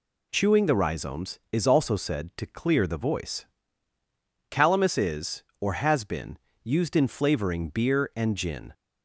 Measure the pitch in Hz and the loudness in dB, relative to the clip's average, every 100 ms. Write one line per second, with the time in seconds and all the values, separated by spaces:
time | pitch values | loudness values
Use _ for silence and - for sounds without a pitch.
0 | _ _ _ - 202 214 196 110 82 80 | _ _ _ 0 4 4 4 2 2 -2
1 | 71 71 92 - _ 113 127 139 - 104 | -6 -6 -8 -10 _ 0 4 2 2 -2
2 | - 76 80 - 110 - 170 151 90 80 | -2 -6 -6 -10 -12 -6 0 2 2 -2
3 | 131 151 - - - _ _ _ _ _ | -4 -4 -6 -12 -14 _ _ _ _ _
4 | _ _ _ _ _ - 151 196 202 - | _ _ _ _ _ 2 4 4 2 2
5 | 92 76 80 - _ _ 101 90 147 151 | -2 -2 -8 -12 _ _ -4 -2 0 0
6 | 104 82 53 67 _ _ 113 156 165 165 | -2 -8 -8 -14 _ _ -2 -2 2 2
7 | 135 - 143 143 98 85 82 110 120 139 | 0 0 0 2 0 -2 -4 -2 0 0
8 | 143 - 110 98 90 67 55 - _ _ | -2 -2 -2 -2 -4 -6 -12 -20 _ _